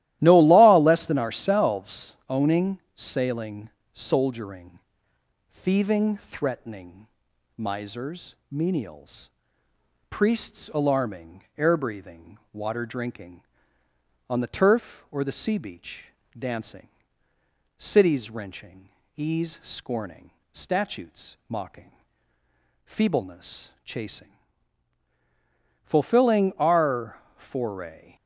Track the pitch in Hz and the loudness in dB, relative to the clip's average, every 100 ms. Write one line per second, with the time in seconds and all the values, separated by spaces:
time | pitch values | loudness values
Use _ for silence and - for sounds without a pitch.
0 | _ _ 156 180 151 180 226 180 151 165 | _ _ 8 8 10 10 10 8 6 4
1 | - 143 113 - - 202 151 101 98 - | 0 -2 -2 -4 -2 0 0 -2 -8 -16
2 | - _ - 131 143 165 190 190 _ - | -16 _ -6 -2 2 2 0 -4 _ -12
3 | - 139 127 117 110 104 104 _ _ - | -8 -4 -4 -4 -8 -12 -16 _ _ -12
4 | - 143 135 117 98 95 87 87 _ _ | 0 0 0 -4 -12 -14 -18 -20 _ _
5 | _ _ _ _ _ - - 196 202 214 | _ _ _ _ _ -6 0 0 2 0
6 | 214 202 - - 139 120 117 104 90 92 | 0 -2 -10 -4 -4 -4 -12 -14 -16 -20
7 | 110 _ _ _ _ - 107 101 104 113 | -20 _ _ _ _ -8 -6 -6 -8 -10
8 | 135 175 - _ _ 143 175 175 95 76 | -10 -12 -16 _ _ -4 -2 -2 -6 -14
9 | 69 - - _ _ _ _ _ _ _ | -20 -20 -20 _ _ _ _ _ _ _
10 | _ - 208 233 - - - 151 143 135 | _ 0 2 2 -4 -8 -6 0 2 2
11 | 120 92 82 95 _ - 156 170 127 104 | -2 -8 -16 -20 _ -2 0 0 -2 -6
12 | 92 85 82 107 _ 107 107 117 117 123 | -14 -20 -20 -20 _ -8 -6 -6 -6 -6
13 | 120 - 90 87 _ _ _ _ _ _ | -8 -10 -18 -20 _ _ _ _ _ _
14 | _ _ _ 123 123 - 196 233 - - | _ _ _ -4 -4 2 4 4 0 -20
15 | _ 143 139 - - 214 110 87 - - | _ -6 -6 -4 -4 -4 -6 -14 -18 -18
16 | - _ _ 117 127 117 - - - _ | -20 _ _ -10 -8 -6 -8 -16 -20 _
17 | _ _ _ _ _ _ _ _ - 214 | _ _ _ _ _ _ _ _ 4 4
18 | 185 139 110 110 98 - 98 95 101 _ | 6 2 -4 -10 -12 -14 -18 -20 -20 _
19 | _ - 156 165 165 - - - - 120 | _ -8 -4 -4 -4 -8 -10 -10 -6 -6
20 | 98 - - _ _ - - 185 208 - | -6 -14 -20 _ _ -14 -2 -2 -2 -8
21 | 85 - - - _ 113 90 - - _ | -14 -16 -16 -18 _ -8 -8 -16 -20 _
22 | _ _ _ _ _ _ _ _ _ - | _ _ _ _ _ _ _ _ _ -2
23 | 214 151 92 87 - - - _ - 127 | 0 0 -4 -14 -14 -14 -14 _ -12 -10
24 | 107 - - _ _ _ _ _ _ _ | -10 -12 -16 _ _ _ _ _ _ _
25 | _ _ _ _ _ _ _ _ _ 156 | _ _ _ _ _ _ _ _ _ 0
26 | - 233 254 214 190 - 156 175 151 123 | 4 4 4 4 0 0 2 4 2 -2
27 | 113 - _ _ - 135 117 95 85 80 | -8 -16 _ _ -10 -6 -4 -6 -12 -14
28 | - _ | -20 _